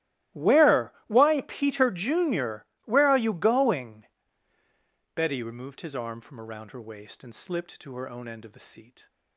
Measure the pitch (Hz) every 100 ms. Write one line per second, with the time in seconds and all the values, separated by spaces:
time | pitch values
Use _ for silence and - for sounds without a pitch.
0 | _ _ _ 151 165 294 285 143 113 _
1 | _ 226 294 302 - - 277 - 254 180
2 | 208 339 339 180 120 107 _ _ - 240
3 | 285 269 226 175 208 247 269 147 120 110
4 | _ _ _ _ _ _ _ _ _ _
5 | _ - 160 131 113 120 131 - 165 131
6 | 117 113 - 123 113 110 107 127 110 104
7 | 104 - 127 113 - 175 175 - 143 123
8 | 131 123 120 113 110 - - - 113 -
9 | - _ _